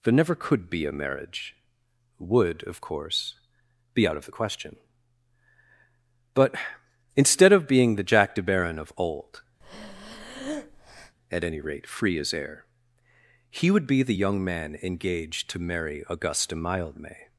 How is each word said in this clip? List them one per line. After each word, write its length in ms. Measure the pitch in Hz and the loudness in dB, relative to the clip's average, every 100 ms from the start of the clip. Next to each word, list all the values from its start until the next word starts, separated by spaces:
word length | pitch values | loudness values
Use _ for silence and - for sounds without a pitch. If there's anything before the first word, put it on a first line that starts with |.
There 100 | 113 | 4
never 200 | 127 160 | 4 4
could 360 | 170 - 131 87 | -2 0 0 0
be 180 | 85 73 | -4 -4
a 40 | |
marriage. 640 | 71 69 69 71 - - _ _ _ _ _ _ _ | -4 -6 -6 -10 -12 -12 _ _ _ _ _ _ _
would, 460 | 87 120 90 78 - | 0 2 2 -2 -12
of 140 | 87 | -14
course, 540 | - 76 73 - - - _ _ _ _ _ | -8 -8 -4 -4 -6 -16 _ _ _ _ _
be 120 | - 95 | 0 2
out 100 | 76 | 0
of 100 | - | -10
the 40 | |
question. 460 | - 107 - 76 - _ _ _ _ _ _ _ _ _ _ _ _ _ _ _ | -4 -4 -4 -12 -16 _ _ _ _ _ _ _ _ _ _ _ _ _ _ _
But, 200 | - 135 - - - _ _ _ - | 4 4 2 -10 -14 _ _ _ 2
instead 340 | 147 - 190 | 4 8 8
of 180 | 202 151 | 8 6
being 280 | 131 120 104 | 4 6 2
the 80 | |
Jack 320 | 90 110 101 | 4 4 4
De 80 | - | 0
Baron 340 | 92 95 87 80 | 0 0 0 -4
of 160 | 76 - | -10 -4
old, 460 | 87 73 - - _ _ - - 214 - 220 226 - 262 269 302 - - - - - _ _ | -4 -4 -12 -20 _ _ -20 -18 -16 -18 -18 -18 -16 -12 -8 -8 -10 -20 -20 -20 -20 _ _
at 120 | 87 | -6
any 160 | 85 78 | -4 -6
rate 280 | 76 71 - | -8 -8 -12
free 320 | - 104 82 | -2 0 0
as 120 | 71 | -4
air, 340 | 80 71 76 _ _ _ _ _ _ _ _ _ | -6 -8 -14 _ _ _ _ _ _ _ _ _
he 220 | - 170 | 0 2
would 160 | 202 139 | 2 2
be 160 | 135 | 2
the 100 | 123 | 2
young 320 | 95 98 101 | 2 0 0
man 340 | 92 85 78 76 | -2 -4 -6 -6
engaged 680 | 92 90 95 87 80 - - | -6 -4 -4 -4 -6 -10 -8
to 80 | 87 | -8
marry 440 | 87 85 80 73 - | -4 -4 -4 -8 -8
Augusta 460 | 87 82 78 - 80 | -6 -4 -4 -4 -4
Mildmay. 680 | 85 92 80 71 78 - - | -4 -4 -4 -10 -18 -18 -20